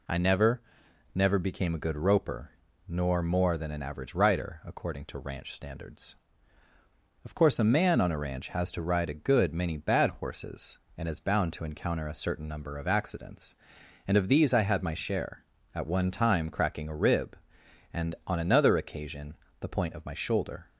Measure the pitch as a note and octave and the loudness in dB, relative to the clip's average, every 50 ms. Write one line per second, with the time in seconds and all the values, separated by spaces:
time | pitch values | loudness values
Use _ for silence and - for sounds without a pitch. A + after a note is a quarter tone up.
0 | _ - F#2+ F2 F2 F#2+ F#2+ F#2 G#2+ A2+ B2 B2 _ _ _ - _ _ _ _ | _ -2 0 2 4 4 6 6 6 4 4 0 _ _ _ -20 _ _ _ _
1 | _ _ - F#2 F#2+ F#2+ G2 F#2+ E2+ G2 - - F#2 E2+ E2 D#2+ - E2 D2+ D2+ | _ _ 0 2 4 4 4 2 0 -2 -2 -2 -2 0 0 0 -2 -2 -2 0
2 | D#2+ F#2+ G#2 F#2+ - - C2 A#1 D2+ - _ _ _ _ _ _ _ F#2 E2+ F2 | 2 4 4 4 2 -2 -8 -8 -10 -14 _ _ _ _ _ _ _ -6 -2 0
3 | F2 F2+ F2 F2 E2+ E2+ F2 F#2 F#2 F2+ E2+ D#2 D#2+ D2+ D2+ D2 C#2 C#2 C#2+ C#2 | 2 2 2 2 2 2 2 2 2 2 0 0 -4 -6 -6 -6 -6 -6 -6 -8
4 | C2 - - F2 G2+ G#2+ G2 D2+ - - D#2+ D#2+ - E2 - - - F2 D2+ C#2+ | -10 -6 0 4 4 4 4 2 -2 -6 -10 -12 -14 -14 -14 -8 -6 -6 -6 -6
5 | D2+ - - C#2+ C2+ C#2+ C2+ C2 - - - - - C#2+ C2+ - - - - - | -10 -10 -10 -8 -8 -8 -8 -8 -10 -12 -14 -12 -12 -12 -12 -12 -12 -14 -10 -10
6 | - - - _ _ _ _ _ _ _ _ _ _ _ _ _ _ _ _ _ | -10 -10 -12 _ _ _ _ _ _ _ _ _ _ _ _ _ _ _ _ _
7 | _ _ _ _ _ - - - E3 D3+ - - A2 G#2+ B2 D#3 F#3 F#3 E3+ B2+ | _ _ _ _ _ -18 0 4 4 4 4 4 4 4 4 4 4 4 4 4
8 | F#2 F2 D#2+ D2 D2 C#2 C2+ C2+ C#2 - - F2+ F2+ - - F2+ E2 E2+ F2 F2 | 4 2 2 0 -2 -4 -6 -6 -8 -6 -4 -2 -2 -2 -4 -4 -2 0 0 0
9 | F2 D#2 D2 D2+ _ - C#3 B2+ G2 D#2+ D2 E2+ F2+ E2+ D#2+ D2 - - A2+ C#3+ | 0 -2 -6 -6 _ 2 4 4 4 2 2 -2 -2 -2 -2 -4 -2 0 2 2
10 | D3+ G#2 E2 - - C2 - - - - G1+ G1+ - - - _ _ _ - - | 2 0 -2 -4 -8 -8 -6 -8 -10 -10 -8 -10 -10 -10 -12 _ _ _ -10 -6
11 | E2 E2+ D#2 - _ F#2+ G2+ G#2+ F#2 E2 - - E2 D#2 D2+ - - F2 E2 E2 | -6 -6 -6 -4 _ 0 2 2 2 0 -2 -4 -6 -6 -6 -6 -4 -4 -2 -2
12 | D#2 D2+ D2+ - - F2 D#2 - D#2 D#2 D2+ D2+ C#2+ C#2+ C#2+ C#2+ C#2+ F2 G2 G#2+ | -4 -6 -6 -4 -4 -4 -4 -4 -6 -6 -6 -6 -6 -8 -8 -6 -2 0 0 0
13 | - - - - - - - - - - - _ _ - - - - - - _ | -2 -4 -12 -12 -12 -14 -14 -12 -12 -12 -14 _ _ -20 -20 -20 -20 -20 -20 _
14 | _ - G2+ G2+ F#2 F#2+ C3 D#3 D#3 B2+ B2+ A#2 G2+ G#2 G#2 F2 F2+ E2+ D#2+ - | _ 2 4 4 4 6 4 4 6 6 4 2 4 2 0 0 0 -2 -4 -4
15 | - - G2+ F2+ C#2+ - - - _ _ _ _ _ _ _ E2+ C#2+ D#2 F2+ F#2+ | -4 -2 -2 -2 -2 -4 -8 -16 _ _ _ _ _ _ _ -6 -4 0 0 0
16 | F2+ F#2 F#2 - A#2 A#2 G2+ E2+ D#2+ D#2 - - E2 D2+ - - D2+ D#2 D#2 D2+ | 2 0 0 2 2 2 4 2 0 -2 -2 -2 -2 -2 -2 -4 -6 -6 -2 0
17 | F#2 B2 B2+ E2 B1+ - - - - _ _ - _ - - - _ _ - E2+ | 2 2 2 2 0 -6 -12 -20 -20 _ _ -20 _ -20 -20 -20 _ _ -4 -2
18 | E2 E2 D#2+ - _ - F2 E2+ E2 F2 A2+ C#3+ C#3+ B2+ F#2+ E2 - - - D#2 | -2 -2 -4 -6 _ -4 -2 -2 2 4 4 6 6 6 4 4 0 -4 -8 -8
19 | D2+ D2 D2+ D2 D2 D2 D#2 _ _ _ _ _ - F2+ - G#2 F2+ E2 - E2 | -8 -8 -8 -10 -10 -10 -12 _ _ _ _ _ -10 -4 -2 -2 -2 -2 -4 -8
20 | - C#2+ D2+ - - - A#2 G#2 F2 - - - F2 _ _ | -10 -10 -8 -8 -2 0 0 0 0 -2 -8 -12 -14 _ _